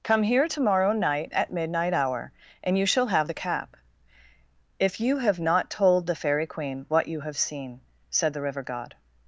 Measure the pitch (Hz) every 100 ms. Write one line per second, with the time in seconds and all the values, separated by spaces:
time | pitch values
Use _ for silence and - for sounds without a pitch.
0 | - 220 208 247 320 - 233 190 190 220
1 | 165 147 - - - 175 160 170 175 170
2 | 135 123 127 _ - - - 190 196 254
3 | 254 180 160 160 180 165 - - _ _
4 | _ - - _ _ _ _ _ 190 -
5 | 233 277 240 175 160 175 - - 196 180
6 | 170 160 151 147 160 - 143 135 - 156
7 | - 160 151 147 - 147 131 123 _ _
8 | _ - 160 147 143 139 127 123 123 -
9 | _ _